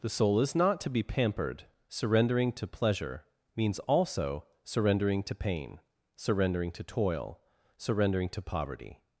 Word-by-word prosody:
The 115 - -3
soul 105 -1 +4
is 135 +5 +1
not 180 +2 +4
to - - -3
be 115 -4 +1
pampered; 115 -4 -1 0.2
surrendering 120 +3 +3
to - - -6
pleasure 100 - -2 0.3
means 110 -3 0
also 100 - 0 0.2
surrendering 100 -2 +2
to 100 - -6
pain, 85 -9 -5 0.4
surrendering 90 -3 0
to 85 - -10
toil, - - -2 0.4
surrendering 100 -5 +1
to 105 +1 -7
poverty. - - -7
105 Hz, 135 wpm, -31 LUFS, 95-120 Hz, 0.4 s, soul